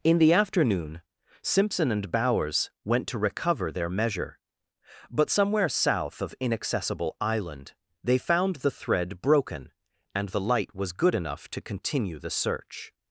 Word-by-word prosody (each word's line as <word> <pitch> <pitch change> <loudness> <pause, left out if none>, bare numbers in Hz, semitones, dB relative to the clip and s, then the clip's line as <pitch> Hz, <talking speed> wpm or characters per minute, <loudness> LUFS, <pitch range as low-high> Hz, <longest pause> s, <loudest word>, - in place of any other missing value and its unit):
In 165 +1 +6
the 160 0 +7
afternoon 110 - +2 0.4
Simpson 190 - +2
and 100 -4 -3
Bowers 115 -10 +1
went 120 +4 0
to 115 - -4
recover 105 - 0
their 85 -2 -3
measure, 105 +2 -2 0.7
but 150 0 +2
somewhere 205 -2 +3
south - - 0
of - - -5
Inaccessible 120 -4 -2
Island 95 -11 -3 0.3
they 125 +1 +4
found 175 +6 +1
the 140 +1 0
thread 90 -5 -2
broken 130 - +2 0.4
and 100 0 -1
the 100 - -2
light 120 +4 0
was 95 -2 -4
good 175 - +3
enough 80 -8 -4
to - - -6
continue 100 - -3
the - - -8
search. - - -3
115 Hz, 145 wpm, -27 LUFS, -, 0.7 s, the